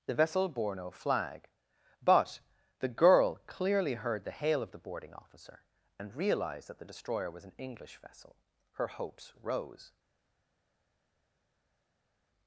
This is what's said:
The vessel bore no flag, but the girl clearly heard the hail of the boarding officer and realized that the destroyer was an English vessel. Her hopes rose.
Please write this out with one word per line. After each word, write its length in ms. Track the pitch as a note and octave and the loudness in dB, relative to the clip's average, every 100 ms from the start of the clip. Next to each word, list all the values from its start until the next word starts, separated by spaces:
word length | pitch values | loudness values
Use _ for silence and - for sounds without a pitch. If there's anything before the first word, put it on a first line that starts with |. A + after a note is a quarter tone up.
| - | -2
The 80 | |
vessel 340 | B2 D#3+ F#3 F#3+ | 2 4 4 0
bore 260 | B2+ G#2+ | -2 -2
no 140 | F#2+ F2+ | -4 -8
flag, 580 | - C#3+ B2+ D#2 D2 - _ _ _ _ _ | -6 0 0 0 -8 -18 _ _ _ _ _
but 400 | - F3+ F#2+ - _ _ _ _ | 6 6 6 -6 _ _ _ _
the 80 | B2+ | -4
girl 480 | A#2 E3+ F3 G#2 E2 | 6 8 8 6 0
clearly 480 | - - F#3 G3+ E3+ | -14 -4 0 2 0
heard 300 | A2+ A#2+ G#2+ | -2 -2 -4
the 160 | F#2+ - | -6 -4
hail 240 | D3+ D3 | 0 0
of 80 | G2+ | -2
the 80 | F2 | -8
boarding 340 | G2 E2+ D#2+ | -10 -10 -10
officer 500 | - - - - - _ _ _ - | -16 -18 -20 -20 -20 _ _ _ -12
and 160 | G2+ | -10
realized 520 | A#2 G3+ C#3+ E2+ D2 - | -4 0 0 -2 -6 -10
that 100 | - | -14
the 60 | |
destroyer 440 | G2 - - A2 F#2 | -14 -12 -4 -2 -4
was 160 | E2+ | -6
an 80 | F#2+ - | -14 -12
English 400 | C3 A2+ E2 - | -12 -10 -14 -16
vessel. 380 | - - - - _ _ _ | -20 -20 -20 -20 _ _ _
Her 140 | - A#2 | -4 -4
hopes 460 | - E2+ - - | -4 -8 -8 -20
rose. 580 | - G#2 B2+ D2 G#1 - _ _ _ _ _ _ _ _ _ _ _ _ _ _ _ _ _ _ _ _ _ _ _ _ _ | -10 -4 -4 -4 -14 -20 _ _ _ _ _ _ _ _ _ _ _ _ _ _ _ _ _ _ _ _ _ _ _ _ _